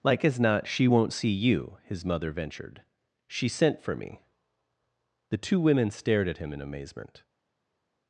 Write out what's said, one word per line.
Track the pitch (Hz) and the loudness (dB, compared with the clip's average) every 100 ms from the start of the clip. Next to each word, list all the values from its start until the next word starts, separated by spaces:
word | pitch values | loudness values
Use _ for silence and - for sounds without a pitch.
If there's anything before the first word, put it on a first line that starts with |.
"Like | 131 127 | 2 2
as | 160 123 | 0 2
not | 113 104 - | 2 2 -2
she | - 127 | 2 4
won't | 120 110 | 6 4
see | - 117 | -2 -2
you," | 98 120 87 62 - | 0 2 2 -2 -16
his | _ 92 92 | _ -6 -4
mother | 85 80 | -2 -4
ventured. | 78 78 - - - _ _ _ _ _ | -6 -8 -10 -16 -18 _ _ _ _ _
"She | - 127 | -4 -4
sent | - 160 - | 2 2 2
for | - 65 | -6 -8
me." | 50 50 _ _ _ _ _ _ _ _ _ _ _ | -8 -16 _ _ _ _ _ _ _ _ _ _ _
The | 107 | -8
two | - 190 | 0 2
women | 156 139 110 | 4 4 2
stared | - - 107 92 | -2 0 0 0
at | 78 | -4
him | 78 | -8
in | 71 | -8
amazement. | 71 71 69 - - - _ _ _ _ _ _ _ _ | -10 -10 -12 -14 -18 -20 _ _ _ _ _ _ _ _